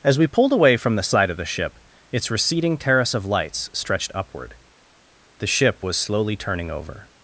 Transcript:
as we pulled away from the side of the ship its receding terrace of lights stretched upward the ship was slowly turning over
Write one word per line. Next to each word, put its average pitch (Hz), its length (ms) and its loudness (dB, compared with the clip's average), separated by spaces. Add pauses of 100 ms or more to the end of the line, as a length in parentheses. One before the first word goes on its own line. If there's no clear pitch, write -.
as 139 140 4
we 160 80 4
pulled 254 260 2
away 151 260 6
from 117 180 0
the 95 80 -2
side 98 260 4
of 85 80 -6
the 85 80 -6
ship 82 320 -6 (340)
its - 200 -2
receding 165 460 0
terrace 131 360 2
of 101 120 -4
lights 95 460 -4
stretched - 440 -4
upward 67 400 -8 (840)
the 107 100 -6
ship 113 380 0
was 90 140 -2
slowly 107 400 -2
turning 87 340 -6
over 76 380 -12 (140)